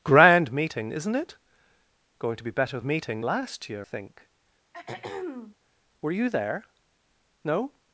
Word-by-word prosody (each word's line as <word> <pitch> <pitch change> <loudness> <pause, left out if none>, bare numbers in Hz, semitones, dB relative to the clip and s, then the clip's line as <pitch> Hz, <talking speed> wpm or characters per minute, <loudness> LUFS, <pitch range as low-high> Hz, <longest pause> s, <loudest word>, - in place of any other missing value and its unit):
"Grand 170 +3 +10
meeting, 135 -6 -3
isn't 210 - -3
it? 340 +10 -4 0.8
Going 115 - -4
to 110 - -16
be 115 - -6
better 130 +1 -2
meeting 135 -6 -3
last 255 - -4
year, 100 -2 -10
think. 100 0 -13 1.8
Were 150 - -3
you 235 +8 0
there? - - -3 0.8
No? 275 +3 -2
150 Hz, 120 wpm, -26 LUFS, -, 1.8 s, Grand